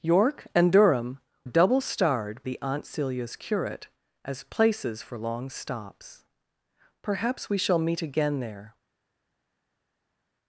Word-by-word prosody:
York 195 - +3
and 175 0 +6
Durham 140 - +5 0.2
double 175 - +4
starred 125 - -1
the 130 0 -6
Aunt 135 +2 -3
Celia's 125 -5 -4
curate - - -4 0.4
as 135 -1 -7
places 220 - 0
for 120 - -11
long 115 +3 -5
stops. 115 -6 -10 0.8
Perhaps 225 +5 -2
we 200 -1 0
shall 180 -3 +3
meet 165 +1 -1
again 150 -2 0
there. 110 -2 -10
145 Hz, 115 wpm, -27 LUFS, 120-185 Hz, 0.8 s, and